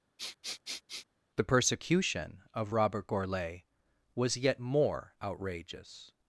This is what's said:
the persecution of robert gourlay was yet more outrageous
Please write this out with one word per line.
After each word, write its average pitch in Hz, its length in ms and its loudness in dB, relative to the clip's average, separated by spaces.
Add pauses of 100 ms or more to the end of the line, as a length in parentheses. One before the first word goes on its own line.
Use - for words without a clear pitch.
(1300)
the - 80 0
persecution 123 1000 2 (100)
of 110 220 -4
robert 107 340 2
gourlay 92 560 -2 (520)
was 123 200 2
yet 127 240 0
more 123 640 0
outrageous 92 920 -8 (160)